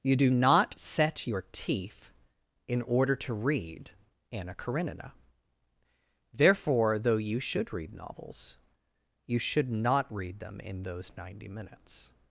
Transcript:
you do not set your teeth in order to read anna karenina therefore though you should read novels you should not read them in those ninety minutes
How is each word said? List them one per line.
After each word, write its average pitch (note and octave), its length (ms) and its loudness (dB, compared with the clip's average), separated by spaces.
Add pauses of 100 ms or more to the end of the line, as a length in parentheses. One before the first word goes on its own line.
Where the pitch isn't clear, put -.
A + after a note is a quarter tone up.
you C3+ 120 4
do C3 160 6
not C3 480 6
set - 480 2
your G2+ 240 -2
teeth - 600 -4 (560)
in B2 140 0
order B2+ 360 2
to - 180 -4
read G#2+ 560 -2 (400)
anna F#2 240 -6
karenina B2+ 580 -6 (1200)
therefore B2 640 4
though A2 240 2
you G#2+ 180 -2
should - 320 -4
read F2 220 -8
novels - 640 -12 (680)
you A#2+ 100 0
should C3 320 0
not A#2+ 420 0
read G2 280 -6
them G2 200 -10
in G2 220 -8
those F#2 340 -8
ninety G2 320 -14
minutes - 680 -14 (160)